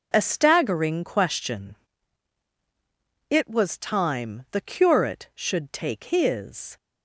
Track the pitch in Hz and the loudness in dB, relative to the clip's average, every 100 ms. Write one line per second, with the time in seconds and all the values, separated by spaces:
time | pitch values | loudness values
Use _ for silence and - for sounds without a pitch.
0 | _ 208 - - 302 320 247 170 156 165 | _ 0 0 2 4 6 2 0 0 -2
1 | 175 - 175 - - 107 98 104 _ _ | -2 0 0 -2 -6 -8 -8 -18 _ _
2 | _ _ _ _ _ _ _ _ _ _ | _ _ _ _ _ _ _ _ _ _
3 | _ _ _ 302 - 226 190 - - 208 | _ _ _ 0 2 0 0 -2 -4 0
4 | 170 127 113 107 - 202 - - 359 269 | 0 -2 -6 -10 -6 -8 -8 2 4 4
5 | 127 - - - - 175 139 - 156 110 | 2 -4 -14 -10 -4 -4 -6 -8 -6 -6
6 | - 359 262 113 98 - - - _ _ | -2 0 0 -2 -8 -16 -18 -20 _ _